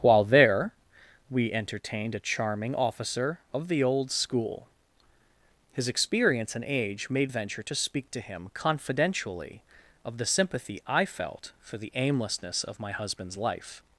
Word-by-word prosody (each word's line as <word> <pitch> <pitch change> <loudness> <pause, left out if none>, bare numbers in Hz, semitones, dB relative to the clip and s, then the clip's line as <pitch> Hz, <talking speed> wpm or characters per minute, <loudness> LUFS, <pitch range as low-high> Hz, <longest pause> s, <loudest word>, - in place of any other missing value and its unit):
While 105 -2 +9
there 135 +7 +7 0.6
we 120 -4 0
entertained 110 +1 -4
a - - -5
charming 110 +4 -2
officer 125 +8 -1
of 140 +7 -4
the 160 -6 +2
old 130 +1 +1
school. 120 -6 -1 1.0
His 130 - -2
experience 125 - +2
and 120 - -6
age 115 -8 -2
made 135 +1 +1
venture 110 -5 -5
to 150 - -7
speak 140 -1 -1
to 125 - -5
him 95 -4 -12
confidentially 155 - -1 0.4
of 115 0 -10
the 120 - -3
sympathy 125 - +1
I - - +3
felt - - -9
for 115 - -11
the 110 -1 -11
aimlessness 130 -9 0
of - - -11
my 105 -2 -8
husband's 95 -3 -6
life. 115 +4 -5
120 Hz, 145 wpm, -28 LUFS, 105-135 Hz, 1.0 s, While